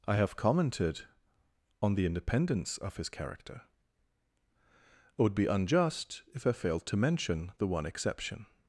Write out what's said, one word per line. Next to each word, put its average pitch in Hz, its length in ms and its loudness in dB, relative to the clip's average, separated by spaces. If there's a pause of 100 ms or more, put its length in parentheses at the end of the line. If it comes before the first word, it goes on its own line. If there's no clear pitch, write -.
I 104 100 4
have 101 200 2
commented 117 640 2 (800)
on 104 120 2
the 95 120 2
independence 110 720 0
of - 180 -8
his 80 120 -8
character; - 540 -10 (1600)
it 135 40 4
would 104 120 4
be 101 120 4
unjust 139 760 0 (120)
if 131 120 -4
I 123 60 4
failed 82 340 -2
to - 100 0
mention 101 640 0
the 101 100 0
one 82 180 0
exception. - 600 -6 (220)